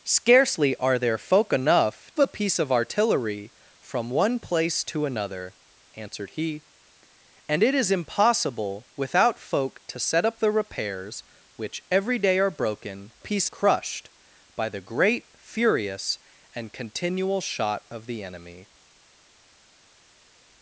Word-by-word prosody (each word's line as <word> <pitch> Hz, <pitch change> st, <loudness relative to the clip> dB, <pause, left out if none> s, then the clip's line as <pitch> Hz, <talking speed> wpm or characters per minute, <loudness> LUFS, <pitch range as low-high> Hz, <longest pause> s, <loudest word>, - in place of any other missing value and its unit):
'Scarcely 240 Hz, -, +5 dB
are 130 Hz, 0 st, +2 dB
there 120 Hz, -3 st, 0 dB
folk 205 Hz, +3 st, +2 dB
enough 130 Hz, -5 st, +2 dB
a 280 Hz, -, +5 dB
piece 205 Hz, -2 st, -1 dB
of 145 Hz, -, -1 dB
artillery 120 Hz, -, 0 dB, 0.3 s
from 120 Hz, -3 st, -6 dB
one 220 Hz, -, +2 dB
place 165 Hz, -5 st, 0 dB
to 150 Hz, -2 st, -3 dB
another,' 100 Hz, -7 st, -6 dB, 0.4 s
answered 105 Hz, -2 st, -10 dB
he, 155 Hz, -1 st, -5 dB, 0.8 s
'and 150 Hz, +7 st, +3 dB
it 260 Hz, +4 st, +4 dB
is 255 Hz, -8 st, +2 dB
impossible 150 Hz, -, +1 dB
without 180 Hz, -, +3 dB
folk 135 Hz, -1 st, -3 dB
to -, -, -9 dB
set 165 Hz, -, +2 dB
up 225 Hz, 0 st, -2 dB
the 215 Hz, -1 st, +3 dB
repairs 105 Hz, -, -4 dB, 0.3 s
which -, -, -8 dB
every 200 Hz, +7 st, +2 dB
day 190 Hz, -3 st, +3 dB
are 195 Hz, +1 st, +3 dB
broken 100 Hz, -, -6 dB
piece 205 Hz, -4 st, -1 dB
crushed -, -, 0 dB, 0.4 s
by 110 Hz, -, -2 dB
the 100 Hz, -3 st, -9 dB
great, 185 Hz, -, +1 dB
furious, 100 Hz, -, -1 dB, 0.4 s
and 115 Hz, -3 st, -10 dB
continual 185 Hz, -, -3 dB
shot 105 Hz, -, -3 dB
of 115 Hz, -2 st, -12 dB
the 115 Hz, -2 st, -8 dB
enemy.' 90 Hz, 0 st, -14 dB
135 Hz, 130 wpm, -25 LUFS, -, 0.8 s, Scarcely